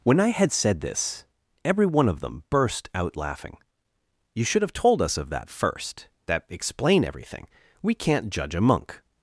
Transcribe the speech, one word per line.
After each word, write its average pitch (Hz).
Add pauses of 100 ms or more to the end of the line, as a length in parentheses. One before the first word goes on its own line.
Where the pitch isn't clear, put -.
When 127
I 214
had 202
said 95
this - (380)
every 196
one 151
of 73
them 64
burst 139
out 90
laughing. 73 (760)
"You 113
should -
have -
told 240
us 78
of 71
that 67
first, - (200)
that 82
explain 147
everything, - (360)
we 220
can't 135
judge 76
a 85
monk." - (220)